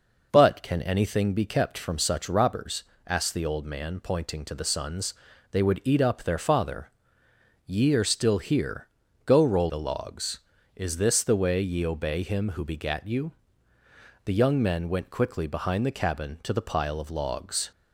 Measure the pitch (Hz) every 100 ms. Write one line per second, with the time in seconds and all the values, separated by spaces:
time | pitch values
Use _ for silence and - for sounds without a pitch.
0 | _ _ _ 143 127 - - 85 92 95
1 | 107 104 101 95 107 139 117 - - 80
2 | - 80 - 95 120 - - - - _
3 | - 87 - 87 80 78 73 69 78 92
4 | - 90 78 76 73 71 78 - 71 87
5 | - - - - _ 95 98 95 131 139
6 | 127 - - 82 - 147 90 - - _
7 | _ _ _ _ _ _ - 98 139 135
8 | 101 - 117 101 - 147 69 - - _
9 | _ _ - 135 151 92 85 76 71 -
10 | - - - - _ _ _ - 92 82
11 | 107 - - 104 92 90 98 87 82 78
12 | 78 80 - 101 101 87 80 78 76 76
13 | 98 123 156 _ _ _ _ _ _ -
14 | - _ - 95 127 143 104 85 85 90
15 | - - 123 - 78 80 - 92 131 -
16 | 90 78 73 80 - - - 80 73 76
17 | 78 80 69 62 - - - _ _